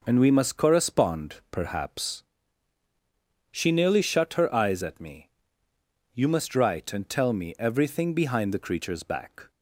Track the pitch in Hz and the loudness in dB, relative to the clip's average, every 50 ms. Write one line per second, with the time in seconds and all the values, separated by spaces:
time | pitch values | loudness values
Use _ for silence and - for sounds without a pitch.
0 | _ - 120 123 127 139 139 135 131 - - - - 151 160 170 - - _ - | _ 2 4 6 6 6 6 4 2 0 -2 2 4 4 4 4 2 0 _ 2
1 | 117 87 82 78 76 76 - - _ _ - 92 85 - - 82 69 - _ - | 2 2 0 -6 -10 -12 -14 -20 _ _ -6 -6 -4 -4 -4 -6 -6 -6 _ -8
2 | - - - - _ _ _ _ _ _ _ _ _ _ _ _ _ _ _ _ | -8 -8 -8 -12 _ _ _ _ _ _ _ _ _ _ _ _ _ _ _ _
3 | _ _ _ _ _ _ _ _ _ _ - - - 170 165 165 175 185 202 208 | _ _ _ _ _ _ _ _ _ _ -10 -2 0 2 2 4 2 4 4 2
4 | 180 - - 165 165 - - - 170 - - 117 107 101 95 90 92 80 - _ | 2 2 0 0 0 0 0 0 0 2 2 2 2 2 0 -2 -4 -8 -8 _
5 | 85 78 71 65 - _ _ _ _ _ _ _ _ _ _ _ _ _ _ _ | -16 -16 -16 -18 -20 _ _ _ _ _ _ _ _ _ _ _ _ _ _ _
6 | _ _ _ 120 131 151 165 160 - - - 131 123 107 87 78 - - - 101 | _ _ _ -2 0 0 0 -2 -2 -2 0 2 2 2 0 -4 -8 -8 -8 -8
7 | 98 _ - 143 131 127 117 95 87 85 - - 113 117 113 135 147 143 - - | -8 _ -2 0 0 0 0 -2 -4 -6 -8 -4 -4 -2 0 0 -2 0 -2 -4
8 | 170 170 165 165 165 135 127 113 104 98 98 95 - - 92 82 - - 87 78 | -4 -2 0 -2 -2 0 -2 -2 -2 -2 -4 -4 -4 -4 -4 -4 -4 -6 -8 -8
9 | - - - 64 - - _ - - _ _ _ | -6 -8 -8 -8 -8 -12 _ -20 -20 _ _ _